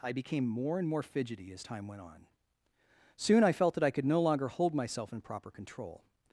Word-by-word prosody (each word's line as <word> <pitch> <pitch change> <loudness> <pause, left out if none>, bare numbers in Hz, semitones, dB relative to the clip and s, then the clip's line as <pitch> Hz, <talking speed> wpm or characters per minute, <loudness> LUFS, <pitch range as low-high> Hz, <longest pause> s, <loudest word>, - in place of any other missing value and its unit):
I 125 - -5
became 135 +2 -3
more 130 +9 -2
and 175 - -2
more 155 -1 -2
fidgety 115 -9 -7
as 95 - -13
time 105 -4 -11
went 100 -1 -14
on. 80 -3 -20 0.9
Soon 215 +2 +6
I 190 -5 +6
felt 170 +1 +2
that 170 - -2
I 145 - +4
could 145 0 -3
no 160 +4 +3
longer 150 -5 +2
hold 175 +7 -1
myself 120 -6 -4
in 115 -2 -10
proper - - -12
control. - - -14
135 Hz, 220 wpm, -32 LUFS, 115-160 Hz, 0.9 s, Soon